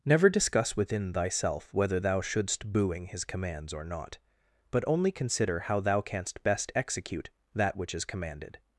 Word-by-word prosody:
Never 160 +7 +8
discuss 185 - +3
within 105 -2 -1
thyself 90 0 -1
whether 100 -2 +3
thou 95 0 +1
shouldst 105 0 -1
booing 90 -4 +1
his 90 0 -5
commands 80 -5 -6
or 75 0 -7
not, 85 -1 -8 0.6
but 125 - +2
only 180 +6 +3
consider 115 - 0
how 100 +2 0
thou 100 0 +3
canst 100 -3 -6
best - - +1
execute - - -2 0.3
that - - +2
which - - -5
is - - -3
commanded. 80 -5 -8
100 Hz, 165 wpm, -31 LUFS, 90-110 Hz, 0.6 s, Never